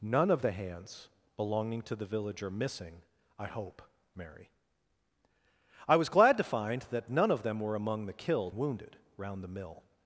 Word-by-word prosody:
"None 135 - +3
of 175 - +3
the - - +1
hands 90 -3 -11 0.3
belonging 110 +2 -2
to 115 - -6
the 105 -1 -7
village 105 0 -5
are 100 - -5
missing, 95 -6 -6 0.3
I - - -8
hope, - - -10 0.3
Mary. - - -16 1.4
I 155 - +9
was 165 -1 +3
glad 215 +10 +9
to - - +2
find 115 +1 -3
that 120 -1 -6
none 125 - +4
of - - 0
them 110 -2 -2
were 105 0 -2
among 110 0 -3
the 95 - -9
killed 90 +2 -2
wounded 125 -4 -5 0.2
round 100 -1 -9
the 90 - -11
mill." 95 0 -12
110 Hz, 180 wpm, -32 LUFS, 100-120 Hz, 1.4 s, I